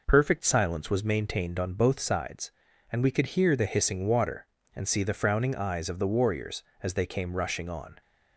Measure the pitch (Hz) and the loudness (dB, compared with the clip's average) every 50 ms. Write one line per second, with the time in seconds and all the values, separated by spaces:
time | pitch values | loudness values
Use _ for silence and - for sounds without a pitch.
0 | _ - - 143 147 - 170 - - - - 120 101 85 85 78 76 - 101 95 | _ 6 6 6 6 4 -2 0 0 2 2 4 2 2 0 -4 -2 -2 -2 0
1 | 104 107 107 107 104 101 - 104 87 87 87 92 90 92 90 104 113 131 135 - | 0 0 0 0 -2 -2 -4 -4 -4 -2 -2 -4 -4 -4 0 2 2 2 2 0
2 | - - - 85 67 - - - - - _ _ _ _ _ _ _ _ - 117 | -2 -2 -2 -2 -2 -6 -10 -12 -14 -16 _ _ _ _ _ _ _ _ -2 0
3 | 123 135 - - 135 - - 185 185 180 147 120 110 - - 101 - - 101 92 | 0 2 2 2 0 0 2 2 4 4 4 2 2 0 2 0 0 0 -2 -2
4 | 95 104 117 123 110 - - - - _ _ _ _ _ _ - - - - 104 | 0 2 2 2 2 0 -4 -8 -12 _ _ _ _ _ _ -6 -4 -2 0 0
5 | 95 101 98 - - 107 104 110 120 131 135 - 98 98 90 85 80 92 87 90 | 0 0 0 0 0 0 2 2 0 -2 -2 -2 -4 -4 -2 -4 -4 -6 -4 -2
6 | 101 95 104 120 127 113 87 67 53 50 - - _ _ _ _ - 92 90 98 | -2 0 2 2 2 2 0 -2 -8 -10 -12 -14 _ _ _ _ -8 -4 -2 -2
7 | 90 - - 98 90 87 90 90 87 87 - - 82 85 85 78 - - - - | -4 -2 -4 -6 -4 -4 -2 -4 -2 -2 -4 -6 -6 -6 -8 -8 -10 -12 -18 -20
8 | _ _ _ _ _ _ _ | _ _ _ _ _ _ _